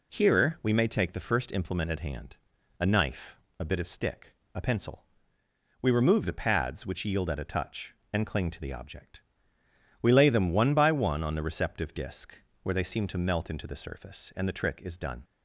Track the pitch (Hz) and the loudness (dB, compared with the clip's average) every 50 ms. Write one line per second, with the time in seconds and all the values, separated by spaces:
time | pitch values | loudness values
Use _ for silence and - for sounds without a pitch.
0 | _ _ - - 208 202 120 92 113 156 165 - - 110 107 113 117 110 - 107 | _ _ -2 2 4 6 6 6 4 4 0 -2 0 2 2 2 2 0 0 0
1 | 92 85 - 92 - - 120 123 - - - 101 85 - 92 87 80 82 80 73 | -2 0 -2 -10 -2 0 -2 -2 0 -2 -4 -6 -4 -2 -2 -2 -2 -2 -4 -4
2 | - 73 67 60 57 - - _ _ _ _ _ _ _ _ _ 92 95 104 101 | -4 -6 -6 -8 -10 -14 -20 _ _ _ _ _ _ _ _ _ 0 2 4 2
3 | 78 65 65 - - - - _ _ _ _ - 87 78 95 87 85 - - - | 2 0 -4 -10 -18 -20 -20 _ _ _ _ -8 -2 -2 -2 -2 -2 -6 -4 -4
4 | - 95 - _ - - _ _ _ _ _ 90 - 127 120 104 - - - - | -4 -6 -6 _ -20 -20 _ _ _ _ _ -6 -2 -2 -2 -2 -4 -8 -10 -16
5 | _ _ _ _ _ _ _ _ _ _ _ _ _ _ _ _ - 127 120 120 | _ _ _ _ _ _ _ _ _ _ _ _ _ _ _ _ 2 4 4 6
6 | 120 156 208 214 113 90 - - - 113 107 85 64 64 73 - - 98 92 - | 6 6 4 4 2 -2 -6 -4 -2 0 0 0 0 -2 -6 -6 -6 -6 -6 -4
7 | - 104 95 98 92 82 73 73 76 - - 80 - - - - - - _ _ | -4 -2 -2 0 0 -2 -2 -4 -6 -4 -4 -4 -4 -4 -10 -14 -14 -14 _ _
8 | _ _ - 104 110 - - 104 90 82 - - 80 67 65 60 58 - - - | _ _ -2 -2 -2 -2 -2 -2 -2 -2 -4 -6 -8 -8 -8 -10 -12 -14 -16 -18
9 | - _ - - _ _ _ _ _ _ _ _ _ _ _ _ _ _ _ _ | -18 _ -20 -20 _ _ _ _ _ _ _ _ _ _ _ _ _ _ _ _
10 | - 120 123 135 143 147 117 110 95 87 82 101 117 139 143 147 147 156 160 143 | 4 6 8 8 8 8 6 4 2 4 4 4 4 4 4 4 4 4 2 2
11 | 117 87 73 76 82 78 78 78 76 78 - - 92 80 - - 85 76 - 80 | 0 0 0 0 -2 -2 -2 -2 -2 -4 -2 -2 -4 -4 -2 -6 -8 -6 -4 -8
12 | 69 65 - - - - - - _ _ _ _ _ 95 92 92 90 - - 113 | -8 -8 -8 -12 -12 -14 -18 -20 _ _ _ _ _ -2 0 0 -2 0 -2 -2
13 | 104 95 - 90 87 92 87 82 82 - 80 76 - 80 85 - - - 82 - | -2 -2 -2 -2 0 0 0 0 -2 -4 -8 -8 -6 -8 -10 -10 -10 -12 -12 -14
14 | - 92 90 - - - - 95 95 95 90 - - 82 - - - 92 82 - | -14 -12 -10 -10 -10 -8 -6 -2 -2 -2 -2 -2 -2 -2 -2 -4 -10 -10 -8 -6
15 | - 69 62 60 64 _ _ _ | -6 -8 -8 -10 -14 _ _ _